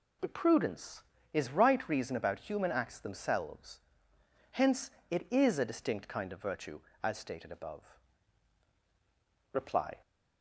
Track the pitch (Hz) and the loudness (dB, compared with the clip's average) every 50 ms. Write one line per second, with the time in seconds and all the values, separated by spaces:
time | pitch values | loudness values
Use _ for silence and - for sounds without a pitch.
0 | _ _ _ _ - - - - - 339 339 277 175 104 87 - - - - - | _ _ _ _ -8 -8 -6 0 4 6 6 6 4 0 -4 -6 -12 -16 -16 -18
1 | _ _ _ _ _ _ - 156 135 123 135 165 226 269 269 247 - - 156 135 | _ _ _ _ _ _ -2 -2 -2 0 4 6 6 6 6 4 0 0 0 0
2 | 120 - 131 113 - 101 98 - - - 104 104 190 175 - 127 120 - - - | 0 0 -2 0 2 0 0 0 -6 -6 -2 -2 0 0 0 -2 -2 -4 -10 -10
3 | - 104 98 - - - 123 98 82 76 - - - - - - _ _ _ _ | -10 -10 -10 -6 -2 0 0 0 0 -4 -10 -16 -18 -20 -20 -20 _ _ _ _
4 | _ _ _ _ _ _ _ _ _ _ - - 262 269 254 - - - - - | _ _ _ _ _ _ _ _ _ _ 0 2 4 4 4 0 -4 -12 -16 -20
5 | _ _ 170 175 - - 240 262 277 247 175 143 123 110 - - - - 110 101 | _ _ -4 -4 -2 0 2 4 4 4 4 2 0 -2 -4 -4 -2 -2 -2 -2
6 | - - - 110 98 92 92 87 - 101 90 - - - 76 73 _ _ _ _ | -6 -6 -6 -4 -4 -4 -8 -6 -4 -4 -4 -4 -8 -12 -12 -12 _ _ _ _
7 | - 110 107 - - - 90 82 - 80 85 - 82 80 76 71 - - - _ | -4 -4 -4 -4 -8 -10 -10 -10 -10 -14 -12 -10 -10 -10 -10 -12 -16 -20 -20 _
8 | _ _ _ _ _ _ _ _ _ _ _ _ _ _ _ _ _ _ _ _ | _ _ _ _ _ _ _ _ _ _ _ _ _ _ _ _ _ _ _ _
9 | _ _ _ _ _ _ _ _ _ _ - 131 - - - 92 73 - - - | _ _ _ _ _ _ _ _ _ _ -6 -6 -6 0 -2 0 0 -2 -10 -14
10 | _ _ _ _ _ _ _ _ | _ _ _ _ _ _ _ _